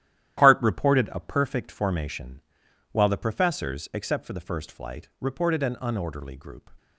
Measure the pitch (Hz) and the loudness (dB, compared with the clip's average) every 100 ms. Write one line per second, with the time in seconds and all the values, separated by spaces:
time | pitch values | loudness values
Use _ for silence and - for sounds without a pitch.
0 | _ _ _ - 139 131 113 92 139 139 | _ _ _ 6 6 8 2 2 2 4
1 | 113 - - 143 139 131 - - 101 87 | 2 -6 -4 -2 0 -2 -6 -2 0 0
2 | 73 - 64 67 _ _ _ _ _ 110 | -2 -8 -12 -14 _ _ _ _ _ 2
3 | 104 98 113 - 180 165 71 69 - 101 | 2 2 -2 0 0 0 -4 -6 -6 -8
4 | - 143 - 92 - 85 - - 60 64 | -4 -4 -4 -10 -4 -6 -6 -12 -10 -10
5 | - _ 131 - 170 160 135 123 120 110 | -14 _ -6 -2 -2 0 -2 -4 -4 -2
6 | 85 73 69 67 69 60 _ - _ | -4 -6 -10 -12 -14 -16 _ -20 _